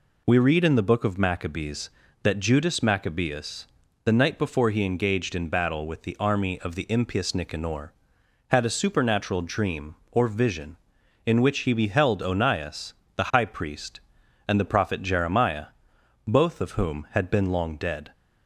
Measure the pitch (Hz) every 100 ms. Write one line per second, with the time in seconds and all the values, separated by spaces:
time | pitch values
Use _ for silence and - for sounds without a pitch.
0 | _ _ - 123 127 165 170 127 98 117
1 | 113 92 92 87 90 78 76 73 - _
2 | _ _ 104 98 98 135 170 - 113 98
3 | 95 80 82 73 - - - _ _ _
4 | - 113 147 - 143 - 117 107 98 90
5 | 101 95 85 90 82 90 85 78 78 82
6 | - - 104 104 95 90 90 85 87 113
7 | 117 101 90 92 85 80 82 76 76 _
8 | _ _ _ _ _ 127 117 - 196 151
9 | 120 104 - 92 87 - 101 78 76 -
10 | _ 117 120 104 123 85 76 80 _ _
11 | _ _ - 117 131 139 - 113 104 98
12 | 143 95 92 92 127 92 73 - - _
13 | _ - 95 127 110 - 78 73 - -
14 | _ _ _ _ - 104 95 104 92 90
15 | 92 92 85 104 113 76 76 _ _ _
16 | _ _ - 123 170 - 87 - 87 76
17 | 76 104 92 104 95 90 82 78 87 76
18 | 73 _ _ _